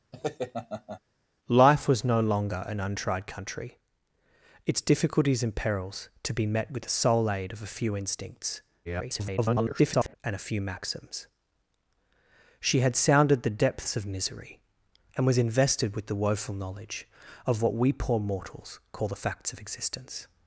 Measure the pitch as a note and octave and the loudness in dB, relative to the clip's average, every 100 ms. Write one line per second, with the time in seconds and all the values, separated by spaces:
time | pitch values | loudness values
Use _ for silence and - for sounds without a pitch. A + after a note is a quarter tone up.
0 | _ - D3+ - B2 A#2 A2 G#2+ - G2+ | _ -6 -6 -4 -6 -6 -8 -12 -12 -16
1 | _ _ _ _ - A#2+ C3 D3 - B2 | _ _ _ _ 2 8 8 8 2 2
2 | B2 A2+ A2 G2+ G#2 F#2 G#2 G#2 F#2+ G2+ | 2 2 2 0 -2 -4 -6 -4 -4 -4
3 | - F#2 G2 - F#2+ - B2 _ _ _ | -4 -4 -6 -12 -10 -10 -10 _ _ _
4 | _ _ _ _ _ - - C3+ - D3 | _ _ _ _ _ -6 -4 -2 2 4
5 | D#3 - C#3 B2 A#2 G#2 A2+ G2+ F#2 - | 4 2 2 2 0 -2 -2 -2 -4 -10
6 | - _ - A#2 G#2+ A2 A2 B2 - - | -16 _ -6 -2 0 0 -2 -8 -6 0
7 | B2+ A#2 A2 G2 F#2 G#2 G#2 - A2+ G2+ | 4 4 2 -2 -6 -10 -12 -4 -2 -2
8 | G2 - F#2+ - - - _ _ E2+ F2 | -4 -8 -10 -10 -10 -10 _ _ -6 -6
9 | - - G2 G2 A2+ A#2 A2+ - D3+ C3 | -4 -6 -4 0 0 2 0 2 2 2
10 | - - A#2+ G2 - G#2+ G2 F#2 - - | -2 -6 -8 -6 -4 -4 -4 -6 -8 -10
11 | - - - _ _ _ _ _ _ _ | -10 -14 -14 _ _ _ _ _ _ _
12 | _ _ _ _ _ _ - C3+ B2+ - | _ _ _ _ _ _ 0 2 2 2
13 | - C#3+ D3 C3+ A#2 G#2 C3 - - A#2 | 6 6 6 4 2 2 0 0 -6 -6
14 | G2+ F#2+ - G#2+ - - _ _ _ _ | -4 -6 -6 -8 -16 -20 _ _ _ _
15 | _ - C3 B2 A#2 A2+ C3+ - A2 A#2+ | _ 0 2 4 4 4 4 2 -2 -4
16 | - G2+ G#2 G#2 - G2 F#2+ G2+ G2+ - | -4 0 0 0 -4 -6 -8 -10 -12 -12
17 | - _ - - - A2+ A2+ A#2 B2+ C#3 | -14 _ -20 -8 -2 2 2 4 2 2
18 | - A2+ G#2 F#2+ - - - - _ - | 0 0 0 -4 -6 -16 -16 -20 _ -6
19 | G#2 G2+ - - - A2 G#2+ - - - | -4 -2 -6 -6 -10 -10 -14 -10 -8 -10
20 | B2+ - - _ | -12 -14 -16 _